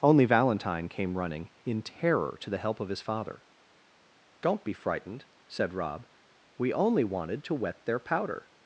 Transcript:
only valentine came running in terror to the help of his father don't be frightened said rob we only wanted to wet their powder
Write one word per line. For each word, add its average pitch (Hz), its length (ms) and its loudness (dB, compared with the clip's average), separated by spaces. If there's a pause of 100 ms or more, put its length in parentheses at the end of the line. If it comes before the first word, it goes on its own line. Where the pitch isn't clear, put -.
only 143 220 8
valentine 107 640 2
came 92 280 -4
running 82 340 -6 (140)
in 110 180 -2
terror 123 600 -2
to - 80 -10
the 98 100 -2
help 110 200 -4
of 98 100 -6
his 98 120 -6
father - 440 -6 (960)
don't 196 220 0
be 101 100 -4
frightened 95 520 -4 (220)
said 92 260 -2
rob 82 320 -6 (520)
we 123 140 0
only 196 320 2
wanted 95 420 -4
to 165 100 -4
wet 107 300 -6
their 117 140 -2
powder 170 520 -6 (140)